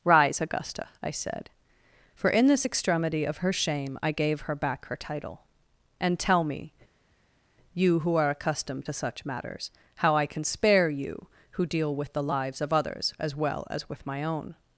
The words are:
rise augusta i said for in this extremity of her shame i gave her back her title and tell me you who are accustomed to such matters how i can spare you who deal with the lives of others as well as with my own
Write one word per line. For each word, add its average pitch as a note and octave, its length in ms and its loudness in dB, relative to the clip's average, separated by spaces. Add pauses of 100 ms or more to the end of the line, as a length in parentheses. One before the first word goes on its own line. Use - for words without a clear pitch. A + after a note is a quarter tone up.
rise D3+ 380 6
augusta - 460 -6 (160)
i D#3 80 -4
said - 400 -8 (640)
for - 160 2
in A#3+ 160 6
this C#4 180 4
extremity E3 640 0
of D3 140 -4
her F3+ 120 0
shame C#3+ 500 -4
i D#3 120 -2
gave D3+ 280 0
her D3+ 140 -4
back C#3 300 -4
her B2+ 100 -6
title - 460 -10 (580)
and F3+ 180 2
tell F3 280 4
me D3 260 -6 (1000)
you F3 260 4
who E3+ 160 0
are D3+ 140 4
accustomed C#3+ 560 -4
to D3+ 100 -8
such - 320 -6
matters - 460 -8 (260)
how D#3 180 4
i D3 120 2
can D#3 180 -6
spare G3 460 4
you C#3 380 -8 (240)
who F3+ 120 0
deal D3+ 320 0
with C#3+ 160 -6
the D3 100 -2
lives C3+ 380 -2
of D3+ 140 0
others - 440 0
as D3 160 -4
well D3 360 -2
as - 180 -6
with - 160 -10
my C#3 180 -6
own D#3+ 340 -4 (200)